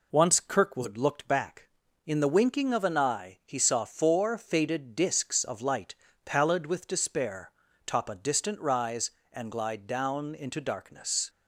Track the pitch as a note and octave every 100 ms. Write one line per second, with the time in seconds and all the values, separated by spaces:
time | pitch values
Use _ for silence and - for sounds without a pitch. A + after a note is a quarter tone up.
0 | _ D3 F3 - - G3 G3 - A#2+ G#2
1 | C#3+ - - C#3 G2+ - _ _ _ _
2 | - D3+ C#3+ F3 B3 C#4+ C4+ A#3 F#3 D#3
3 | C3+ G#2+ F#2 F#2+ _ C3+ - B2+ A2 -
4 | D#3+ E3+ G#3+ A3+ - E3 D3+ D#3+ C3 G#2+
5 | F3+ - - - - A2 C3 B2+ F2 -
6 | _ _ - C#3+ D#3 F3+ D3 F3 - F#3+
7 | - D#3+ A#2+ F#2 F2 _ _ _ - A#2+
8 | - G2+ C#3+ D3 G#3 G#3 D3+ B2 A#2 A#2
9 | - _ _ C3 A2+ A2+ A2 A2 G2+ B2
10 | C3+ C#3+ D3 D#3 C3+ D#3 C3+ G2 - -
11 | - - - _